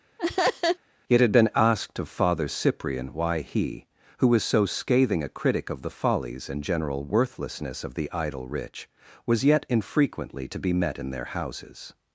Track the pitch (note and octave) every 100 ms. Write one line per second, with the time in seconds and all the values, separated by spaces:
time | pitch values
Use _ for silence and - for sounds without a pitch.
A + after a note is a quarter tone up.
0 | _ _ F4 - B4 - E4+ F4+ _ _
1 | _ A#2+ A#2+ A#2 A2 B2+ A2+ G#2+ - -
2 | D#2+ - F#2 D#2+ D2 - C#3+ - D2+ C2
3 | C2 C#2+ E2 E2+ C#2 A2+ D2 A1+ _ _
4 | _ _ B2 A#2 - A2 G2+ - - B2+
5 | B2 F2+ D2 - C#3 G2 - C#2 D2+ -
6 | B2+ G2+ B1+ B1+ - D2 D2 E2+ D2+ C#2
7 | C#2+ G#2+ B2+ - C2+ - C#2 C2 C#2 C2
8 | D2 F2 D#2 C2+ B1+ C#2+ A#1+ - - _
9 | - - - A#2 C3+ D3+ - A#2 - D3+
10 | C#3+ - C2+ C2+ C2 F#2 F2+ F2+ E2 -
11 | C2 C2 B1 F2 D2+ A#1+ - - - -
12 | _